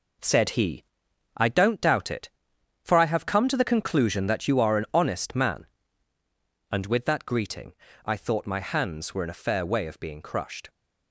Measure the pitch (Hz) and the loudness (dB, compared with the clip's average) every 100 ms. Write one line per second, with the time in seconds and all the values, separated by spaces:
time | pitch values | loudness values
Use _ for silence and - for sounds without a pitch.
0 | _ _ - 127 107 - 95 - _ _ | _ _ 2 2 2 0 -2 -4 _ _
1 | _ _ _ - 117 180 208 214 165 117 | _ _ _ -2 2 4 4 4 2 2
2 | - 65 - _ _ _ _ _ - 170 | -2 -10 -12 _ _ _ _ _ 2 4
3 | 165 165 - 208 254 247 247 233 - 160 | 4 0 2 2 2 0 2 2 2 2
4 | 113 98 98 110 - 131 110 107 107 165 | 2 2 0 0 0 2 4 2 2 0
5 | 156 90 - 127 123 76 - _ _ _ | 0 -2 -4 -2 -2 -2 -12 _ _ _
6 | _ _ _ _ _ _ _ 101 95 120 | _ _ _ _ _ _ _ -4 0 -2
7 | 139 151 - 120 104 - - _ - - | 0 -4 -2 -2 -2 -8 -14 _ -20 -12
8 | - 110 - 107 - 98 95 160 113 78 | -6 -4 -2 -2 -2 -4 -2 -2 -2 -4
9 | 80 98 85 87 - 101 87 110 80 - | -6 -4 -6 -6 -4 -2 0 -2 -4 -8
10 | 80 76 - 104 73 - - _ _ _ | -10 -10 -6 -6 -6 -12 -16 _ _ _
11 | _ | _